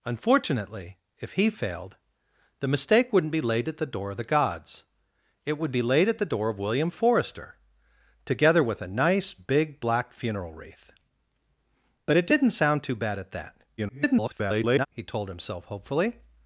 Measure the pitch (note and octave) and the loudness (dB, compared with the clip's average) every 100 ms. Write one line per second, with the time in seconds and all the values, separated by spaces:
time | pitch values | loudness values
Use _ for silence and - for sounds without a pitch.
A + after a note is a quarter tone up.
0 | A#2+ A#2 A3+ C4+ - B2+ F#2+ G#2+ F2 - | -6 -4 2 2 2 -4 -4 -10 -12 -16
1 | _ _ - - G#3+ - G#2 F2 F#2 - | _ _ -6 0 0 0 -6 -6 -10 -18
2 | _ _ _ _ _ _ C3 C3+ - A3 | _ _ _ _ _ _ -2 -2 4 4
3 | B3 G3 D#3 C#3+ A#2+ A2+ B2 D#3 D3+ G2+ | 6 2 2 -2 0 0 -2 -4 -6 -4
4 | G2+ G2+ A2+ D3+ B2+ E2+ - - _ _ | -6 -6 0 2 2 -2 -12 -18 _ _
5 | _ _ _ _ - D3+ D#3 B2 A#2 C#3 | _ _ _ _ -8 -4 -2 0 2 4
6 | G3 - F3+ G#2 A2 G2+ G2+ B2 E3 - | 2 0 -2 0 -2 -2 -2 0 -2 0
7 | A#3 A3+ - - - - _ _ _ _ | 2 2 0 -10 -16 -20 _ _ _ _
8 | _ _ - B2+ D3+ E3 A#2+ G#2+ F2+ G#2 | _ _ -6 4 6 6 2 -2 -4 0
9 | D3+ G3 - - F2+ C#3 D#3 C#3 A#2 A#2 | 2 2 -2 -10 0 0 0 -4 -2 0
10 | - - A#2 G2+ F2 D#2 D#2+ - - _ | -2 -6 -4 -4 -6 -12 -18 -20 -20 _
11 | _ _ _ _ _ _ _ _ _ _ | _ _ _ _ _ _ _ _ _ _
12 | - D#3 F3 D4 C4 - D3+ D3 - A#2 | 2 2 4 4 4 4 2 2 -2 -4
13 | A2 G2+ F#2 F2 D#2 _ _ - G#2 C3 | -4 -6 -8 -12 -12 _ _ -6 -6 -2
14 | D4 B3+ A2 - G2+ G#2+ A2+ C3+ C#3+ - | 2 2 0 -4 0 0 2 2 0 -8
15 | G2+ A2 G2 E2+ - F2+ - G#2 - C#3 | -6 -6 -6 -8 -8 -8 -8 -12 -4 -2
16 | G#3+ A#3+ _ _ | -2 -4 _ _